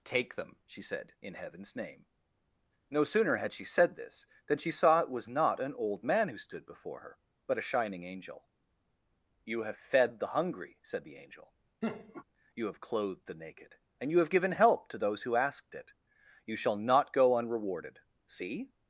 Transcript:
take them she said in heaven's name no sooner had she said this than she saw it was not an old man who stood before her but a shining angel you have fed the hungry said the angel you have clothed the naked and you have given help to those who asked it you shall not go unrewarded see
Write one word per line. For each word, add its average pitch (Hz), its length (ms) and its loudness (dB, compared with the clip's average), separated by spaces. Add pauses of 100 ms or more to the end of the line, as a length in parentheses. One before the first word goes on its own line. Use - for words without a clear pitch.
take - 320 -2
them - 300 -10
she - 160 -16
said - 400 -8
in 92 140 -12
heaven's 87 400 -12
name 92 320 -12 (840)
no 147 140 2
sooner 170 320 2
had 107 180 -4
she - 100 -10
said - 320 4
this - 300 -12 (220)
than 147 100 2
she 165 140 -4
saw 160 300 6
it 165 100 -4
was 117 160 -6
not 123 340 0
an 135 140 -4
old 107 280 -2
man 185 260 2
who 104 100 -10
stood - 260 -10
before - 360 -12
her - 180 -18 (260)
but 120 140 0
a - 80 -6
shining 104 360 -2
angel 90 440 -12 (960)
you 113 160 -2
have 107 160 -6
fed 120 420 4
the 104 140 -4
hungry 127 480 -2
said - 220 -6
the 139 140 -16
angel - 360 -20 (1000)
you 113 120 -4
have 98 160 -6
clothed 101 460 -2
the 90 80 -10
naked 80 420 -16 (240)
and 135 100 -4
you 170 80 6
have 160 100 4
given 185 220 2
help 196 380 4
to 113 100 -10
those 104 240 0
who 117 140 0
asked 139 360 -2
it - 200 -14 (520)
you 110 120 -6
shall 110 180 0
not 123 380 4
go 127 240 6
unrewarded 107 640 -4 (260)
see 135 460 -8 (180)